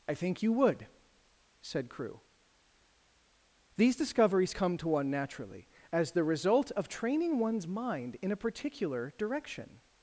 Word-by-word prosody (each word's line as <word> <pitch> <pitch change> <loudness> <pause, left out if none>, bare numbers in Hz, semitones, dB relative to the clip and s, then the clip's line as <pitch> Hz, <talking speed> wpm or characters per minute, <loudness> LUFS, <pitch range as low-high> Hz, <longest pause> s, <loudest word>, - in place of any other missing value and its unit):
"I 150 - 0
think 175 +4 -3
you 220 +1 +3
would," 260 +2 +3 0.7
said - - -5
Crewe. - - -10 1.5
"These 245 +3 +6
discoveries 215 - +3
come 180 -3 0
to 165 +2 -4
one 145 -3 +1
naturally 135 -10 -6 0.3
as 165 -4 +1
the 175 - +3
result 185 - +3
of 200 - -3
training 300 +5 0
one's 225 -5 0
mind 180 - -5
in 190 - -2
a 210 - -1
particular 200 - -4
direction." 265 +8 -6
190 Hz, 140 wpm, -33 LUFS, 150-230 Hz, 1.5 s, These